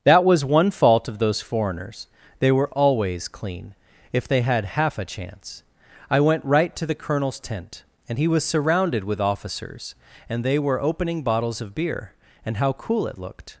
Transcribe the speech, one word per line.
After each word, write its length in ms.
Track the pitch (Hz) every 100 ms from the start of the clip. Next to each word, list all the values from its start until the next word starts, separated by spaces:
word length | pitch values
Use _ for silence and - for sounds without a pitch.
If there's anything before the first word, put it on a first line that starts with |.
That 200 | 139 170
was 200 | 185 175
one 280 | 135 151 196
fault 360 | - 131 113 -
of 120 | 107
those 220 | 107 104
foreigners, 640 | - 113 104 87 98 - - _ - _
they 120 | 131
were 180 | 135 139
always 580 | - 143 123 98 90 -
clean, 480 | - 101 90 98 - _ _ _
if 160 | 123 -
they 140 | 131
had 240 | 120 120
half 320 | 98 - 156 -
a 80 |
chance. 580 | 95 - 90 - - - _ _ _ - -
I 100 | 143
went 240 | 151 156
right 320 | 135 143 170
to 120 | - 160
the 80 |
colonel's 440 | 151 - 143 139 -
tent, 440 | - 104 87 - _ _ -
and 80 | 117
he 100 | 165
was 160 | 160
surrounded 600 | - 156 147 175 185 120
with 180 | 95 101
officers, 720 | 101 101 101 - - - - - _ - -
and 160 | 117
they 140 | 123 147
were 240 | 143 127
opening 400 | 143 165 170 165
bottles 400 | 123 113 117 113
of 140 | 104
beer, 380 | 127 170 - - _ _ _
and 120 | - 107
how 160 | 135
cool 320 | - - 226
it 140 | 117 87
looked. 300 | 92 - - -